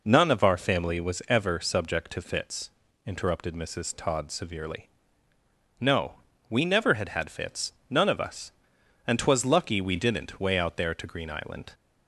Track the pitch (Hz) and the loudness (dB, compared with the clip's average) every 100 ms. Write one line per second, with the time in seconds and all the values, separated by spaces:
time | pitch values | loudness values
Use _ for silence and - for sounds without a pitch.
0 | 107 135 175 117 101 90 - 90 87 85 | 8 6 6 6 6 4 2 0 0 -2
1 | 87 90 - 120 95 85 - 98 82 82 | -2 -6 2 2 2 -2 0 -2 0 -4
2 | - - - 82 - - - _ _ _ | -4 -10 -4 -6 -4 -10 -12 _ _ _
3 | - 87 92 82 90 82 80 - 82 - | -10 -4 -2 -2 -4 -6 -8 -8 -8 -6
4 | - 80 73 - 85 82 80 82 - _ | -4 -4 -6 -10 -8 -8 -8 -10 -14 _
5 | _ _ _ _ _ _ _ _ 123 127 | _ _ _ _ _ _ _ _ 0 0
6 | 67 - _ _ _ 113 170 202 226 113 | -2 -12 _ _ _ 0 2 2 2 0
7 | 101 - 78 - - - - _ _ 131 | -2 -4 -6 -8 -10 -8 -10 _ _ 2
8 | 196 120 - - - _ _ _ _ _ | 2 0 -4 -8 -18 _ _ _ _ _
9 | - 117 - 131 127 165 - 104 95 90 | -2 2 4 2 4 2 2 -2 0 0
10 | 117 101 - - 98 92 85 - 85 82 | 0 -2 -8 -4 0 2 0 0 -2 -4
11 | - 82 80 76 - - - - _ _ | -8 -10 -8 -8 -8 -12 -14 -20 _ _